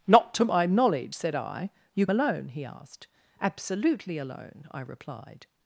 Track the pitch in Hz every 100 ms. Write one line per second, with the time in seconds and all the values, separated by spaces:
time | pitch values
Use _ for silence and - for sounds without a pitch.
0 | - 226 - - 226 180 175 196 254 143
1 | 117 - 165 147 110 104 190 _ _ -
2 | 196 214 285 156 135 135 131 - 139 -
3 | - _ _ _ 202 - - 190 277 -
4 | 185 160 135 - 107 - 147 135 127 131
5 | - 117 107 107 - _